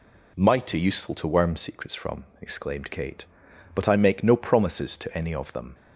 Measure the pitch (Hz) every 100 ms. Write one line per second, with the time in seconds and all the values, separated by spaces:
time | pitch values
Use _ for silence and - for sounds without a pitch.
0 | _ _ _ - 101 127 - 82 92 -
1 | - 78 80 85 85 80 - - - -
2 | - - 69 _ - - 71 71 69 -
3 | 69 - - _ - - - - 104 104
4 | 101 95 107 120 - 117 95 - - -
5 | - 85 82 78 69 64 62 65 _